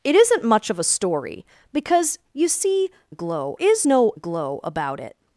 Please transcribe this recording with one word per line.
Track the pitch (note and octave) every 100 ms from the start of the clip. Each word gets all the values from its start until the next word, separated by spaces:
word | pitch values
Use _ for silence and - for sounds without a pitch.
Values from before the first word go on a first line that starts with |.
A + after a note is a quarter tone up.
"It | C#4
isn't | E4+ A#4 A4+
much | A#3 G#3+ -
of | F3
a |
story, | E3 - F#3+ D3+ A2 - - _ _
because, | D4 - F4 D#4+ - _
you | C#4 E4
see, | - G4 F#4+ F#4+ _ _
glow | D3+ E3+ E3 C#3 -
is | F#4+ A4
no | C#4+ C4 A3+
Glow | - E3+ E3+ C#3 C#3
about | - D#3 C#3+ C#3
it." | B2 _ _